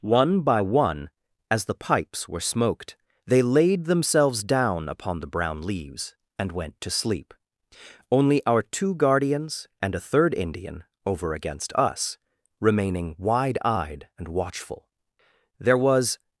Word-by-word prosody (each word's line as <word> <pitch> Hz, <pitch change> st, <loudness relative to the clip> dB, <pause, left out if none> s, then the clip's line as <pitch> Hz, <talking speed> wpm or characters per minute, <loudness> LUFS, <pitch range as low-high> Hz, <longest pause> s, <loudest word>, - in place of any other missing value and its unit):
One 130 Hz, -, +4 dB
by 120 Hz, -9 st, +3 dB
one, 95 Hz, -, +1 dB, 0.4 s
as -, -, +2 dB
the -, -, -4 dB
pipes -, -, -2 dB
were 85 Hz, -, -8 dB
smoked, 115 Hz, +1 st, -1 dB, 0.3 s
they 130 Hz, 0 st, +6 dB
laid 160 Hz, +8 st, +4 dB
themselves 150 Hz, -, +3 dB
down 100 Hz, -, 0 dB
upon -, -, -6 dB
the -, -, -11 dB
brown 80 Hz, -3 st, -3 dB
leaves 85 Hz, -6 st, -7 dB, 0.2 s
and 95 Hz, -1 st, -3 dB
went 85 Hz, -3 st, -9 dB
to -, -, -7 dB
sleep, -, -, -2 dB, 0.8 s
only 140 Hz, +2 st, +5 dB
our 115 Hz, -2 st, +4 dB
two 195 Hz, -, -2 dB
guardians 145 Hz, 0 st, +1 dB
and 95 Hz, 0 st, -2 dB
a 95 Hz, -, -3 dB
third 155 Hz, -, +3 dB
Indian 85 Hz, -4 st, -7 dB, 0.2 s
over 85 Hz, -5 st, -3 dB
against 75 Hz, -, -7 dB
us -, -, 0 dB, 0.4 s
remaining 95 Hz, -6 st, 0 dB
wide 120 Hz, +6 st, +1 dB
eyed 75 Hz, -11 st, -2 dB
and 85 Hz, -, -11 dB
watchful. 90 Hz, +2 st, -7 dB, 0.7 s
There 125 Hz, +2 st, +5 dB
was 130 Hz, -3 st, +3 dB
115 Hz, 140 wpm, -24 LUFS, 90-140 Hz, 0.8 s, they